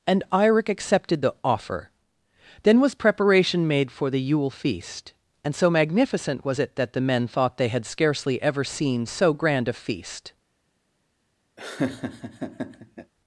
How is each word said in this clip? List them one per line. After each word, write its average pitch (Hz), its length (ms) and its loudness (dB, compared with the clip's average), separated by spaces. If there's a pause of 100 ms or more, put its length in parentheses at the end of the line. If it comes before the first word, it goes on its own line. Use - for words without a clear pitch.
And 190 240 2
Eirik 214 380 4
accepted 180 540 0
the 131 220 0
offer. 101 460 -2 (760)
Then 226 180 6
was 269 140 2
preparation 190 720 4
made 139 240 0
for 139 180 -4
the 131 120 0
Yule 139 280 0
feast, - 640 -6 (300)
and 147 120 -4
so 175 140 2
magnificent 160 800 0
was 135 140 -2
it 131 180 -2
that 127 160 -2
the 131 80 -2
men 127 280 0
thought 127 300 -2
they 123 100 0
had 113 180 -4
scarcely 143 560 -2
ever 139 220 -2
seen 127 420 -4
so 170 260 2
grand 143 360 0
a 120 60 -4
feast. - 580 -10 (3000)